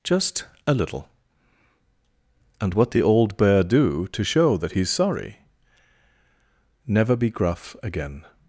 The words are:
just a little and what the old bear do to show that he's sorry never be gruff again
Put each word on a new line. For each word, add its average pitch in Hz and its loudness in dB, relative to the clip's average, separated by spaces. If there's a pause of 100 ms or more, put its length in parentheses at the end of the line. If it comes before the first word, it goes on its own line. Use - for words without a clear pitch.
just - -2 (200)
a 147 0
little 78 -4 (1500)
and 95 -2
what 113 2
the 120 2
old 107 2
bear 98 4
do 90 2
to - -6
show 156 2
that 80 -6
he's 92 -2
sorry - -4 (1500)
never 110 2
be 120 0
gruff - -4
again 73 -10 (220)